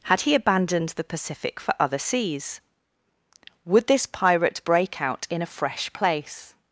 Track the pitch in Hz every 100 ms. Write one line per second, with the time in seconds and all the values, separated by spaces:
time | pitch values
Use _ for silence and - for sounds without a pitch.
0 | - - 294 285 220 190 175 175 160 -
1 | 165 165 - 151 - - - - 139 139
2 | - 247 208 143 - - _ _ _ _
3 | _ _ _ _ - _ 170 208 233 269
4 | - - 185 175 170 - - 170 185 -
5 | 139 - - 170 170 - 139 - - -
6 | 185 151 143 - - _ _